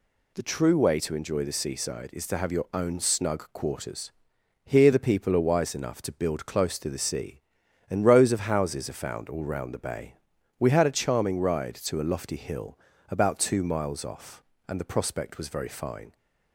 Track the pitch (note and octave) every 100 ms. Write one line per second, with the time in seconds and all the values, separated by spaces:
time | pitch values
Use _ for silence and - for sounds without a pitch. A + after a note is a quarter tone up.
0 | _ _ _ - - - D#3+ E3+ G#2 D#2
1 | - D#2 D#2+ D2+ C#2+ - D2 C2+ - A#1+
2 | C2 - - F2 F2+ F2 - F#2 F2 F2
3 | - - E2+ D#2 - - D#2 C2+ - -
4 | - _ _ _ _ _ - C#3 C#3 B2
5 | B2+ G2 - F2+ E2 E2+ D#2+ D2 C2 -
6 | - - E2+ D#2 - G#2 F2+ - D#2 C2+
7 | - C2+ - - _ _ _ _ _ F#2+
8 | G#2+ B2 B2+ A2+ G2+ G#2 F2+ D2 C2 -
9 | C#2+ A1+ A1 D#2 D2 C#2+ B1 B1+ B1+ A1+
10 | A#1 _ _ _ _ _ B2 D3+ D3 -
11 | - B2 G#2 F#2 F2+ D#2+ B1+ - - D#2+
12 | D2+ F2+ - E2 - C#2+ G1+ - _ _
13 | _ F#2+ G2 D#2 - G2+ F2 D#2+ D2 C#2+
14 | - - - - _ _ - F#2 F2 A2+
15 | - - C#2 - D2+ D2+ A#1+ - C#2+ G#1+
16 | A1 _ _ _ _